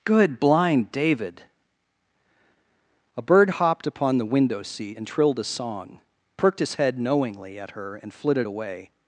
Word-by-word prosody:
Good 210 Hz, -, +3 dB
blind 150 Hz, -, +3 dB
David! 145 Hz, -, -2 dB, 1.7 s
A 125 Hz, -, -8 dB
bird 190 Hz, -, +6 dB
hopped 170 Hz, -3 st, 0 dB
upon 140 Hz, -3 st, -1 dB
the 120 Hz, -, -1 dB
window 130 Hz, -4 st, 0 dB
seat 105 Hz, +1 st, -10 dB
and 110 Hz, 0 st, -11 dB
trilled 150 Hz, 0 st, +1 dB
a 110 Hz, -, -4 dB
song, 110 Hz, -7 st, -8 dB, 0.4 s
perked 195 Hz, 0 st, +2 dB
his -, -, -3 dB
head 130 Hz, -4 st, -1 dB
knowingly 120 Hz, -7 st, -3 dB
at 100 Hz, -1 st, -12 dB
her 100 Hz, -1 st, -12 dB
and 105 Hz, -1 st, -15 dB
flitted 140 Hz, -5 st, -1 dB
away. 105 Hz, -3 st, -10 dB
130 Hz, 150 wpm, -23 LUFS, 105-150 Hz, 1.7 s, bird